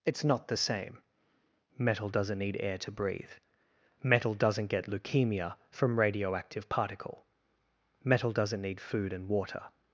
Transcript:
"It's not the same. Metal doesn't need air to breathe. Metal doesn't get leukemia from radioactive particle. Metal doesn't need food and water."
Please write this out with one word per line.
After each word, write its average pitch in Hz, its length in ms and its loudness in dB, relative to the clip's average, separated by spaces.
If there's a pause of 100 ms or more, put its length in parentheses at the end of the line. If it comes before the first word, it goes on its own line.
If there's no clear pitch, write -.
"It's - 180 0
not 143 240 4
the 113 100 0
same. - 440 -2 (760)
Metal 107 320 2
doesn't 101 280 0
need 98 220 -2
air 95 200 -2
to 107 120 -8
breathe. 98 400 -4 (680)
Metal 120 320 2
doesn't 104 340 2
get 95 180 0
leukemia 101 680 0 (140)
from 117 300 0
radioactive 101 720 0
particle. - 560 -4 (800)
Metal 123 280 4
doesn't 104 300 0
need 95 180 -4
food 98 320 -2
and 92 160 -8
water." 101 360 -2 (300)